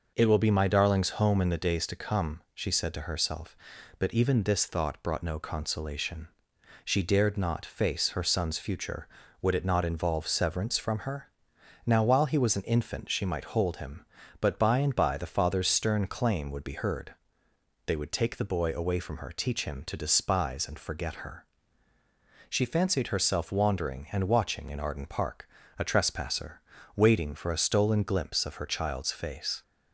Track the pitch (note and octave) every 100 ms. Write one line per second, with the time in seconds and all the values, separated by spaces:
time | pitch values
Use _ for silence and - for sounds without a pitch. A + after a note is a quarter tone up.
0 | _ - A2+ G#2+ G#2+ G2 G2 G2+ G2+ G2
1 | F#2 - G#2+ G2+ F2+ E2+ F2+ E2+ - -
2 | - G#2+ D#2+ D2+ _ - - - E2+ D#2+
3 | D#2+ D#2 - E2 E2 - - - - -
4 | F#2+ A2+ A#2+ B2+ F#2 E2 - F2 D2+ -
5 | F2 D#2 E2+ D#2 - D#2 D2 - D#2 D2
6 | - E2 D#2+ _ _ _ _ - - G2+
7 | E2+ G2 G#2 G2 F2+ E2 - - G2 -
8 | - - E2+ - E2+ - - F#2 - -
9 | - - - _ F#2 F2 F2+ F2+ E2+ E2
10 | F2 D#2+ - - E2+ F2+ G#2 - - A2
11 | - C#3 - _ _ _ - - - A2+
12 | A2 C3 D3 C#3+ A#2+ G2+ G2+ A#2 - -
13 | - - F#2+ D#2 - A2+ F#2 E2+ C#2 D2
14 | - - - - G#2 - A2 B2+ C#3+ C3
15 | D2+ C#2+ - - F2+ F#2 F2+ - A2 G#2+
16 | F#2+ - A#2+ F#2 C#2+ C#2 - C#2+ G#2+ D2+
17 | - - _ _ _ _ _ _ - D#2+
18 | D2 - A#2 - F#2+ F2 E2 C2+ E2+ F2+
19 | - D#2+ - - - A#2 - C#2 - D#2
20 | D#2 - - F#2+ D2+ C2 - D#2+ - D2+
21 | E2 - - - _ _ _ _ _ _
22 | _ _ _ - - - B2+ E3 F#3 -
23 | A#2+ G2 - F2+ - G2 G#2 F#2 D2+ C2
24 | C#2+ G2+ F#2 A#2 G2 - C#2 C#2+ D2 C#2+
25 | C#2 - D#2+ - - - - - - G#2
26 | - - B1 - D#2+ - _ - - -
27 | A2 A2 D2+ D2 F2 D#2+ - G#2 G#2 G#2+
28 | G2+ F#2+ D2 - D#2+ - D2 - D#2+ C2
29 | - - D#2 C2 - - _ _ _